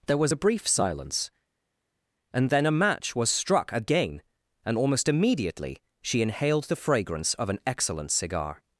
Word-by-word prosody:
There 145 - +3
was 155 +1 +3
a 160 - +1
brief 210 +6 +1
silence, 70 -9 +1 1.0
and 130 +1 +1
then 145 +1 +3
a 185 +7 +3
match - - -6
was 115 -2 +2
struck - - +1
again, 75 - -1 0.4
and 115 0 -1
almost 135 +2 +2
immediately 150 - 0 0.2
she 120 -2 0
inhaled 145 +7 0
the 170 - -2
fragrance 85 - 0
of - - -5
an - - -3
excellent 75 -2 -2
cigar. 75 0 -2
130 Hz, 155 wpm, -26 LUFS, -, 1.0 s, There